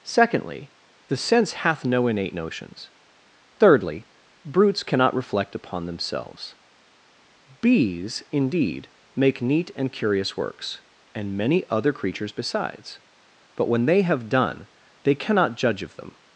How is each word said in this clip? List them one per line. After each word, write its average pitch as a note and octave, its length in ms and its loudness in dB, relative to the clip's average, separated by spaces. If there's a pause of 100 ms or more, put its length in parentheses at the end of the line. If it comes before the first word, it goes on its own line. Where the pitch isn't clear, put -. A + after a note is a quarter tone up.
Secondly, D#3 680 0 (360)
the C3+ 100 -2
sense A3+ 360 2
hath D#3+ 320 -2
no B2 220 2
innate G2+ 280 -2
notions. E2 560 -10 (680)
Thirdly, G#2 500 4 (380)
brutes G3+ 380 2
cannot B2+ 320 2
reflect G2+ 400 -4
upon F2 300 -8
themselves. C#2 720 -10 (1040)
Bees A2 720 2
indeed C3 580 -2 (260)
make C3+ 260 2
neat D3 340 0
and C3+ 160 -4
curious G2 460 -2
works, - 440 -8 (340)
and G2+ 220 -6
many C3+ 320 0
other A2 220 0
creatures G#2 400 -6
besides; - 680 -8 (560)
but - 120 0
when A#2 180 2
they F#3 180 4
have C#3 260 -2
done, - 380 0 (360)
they C#3+ 120 4
cannot E3 420 0
judge A2 240 0
of E2 140 -12
them. - 220 -18 (180)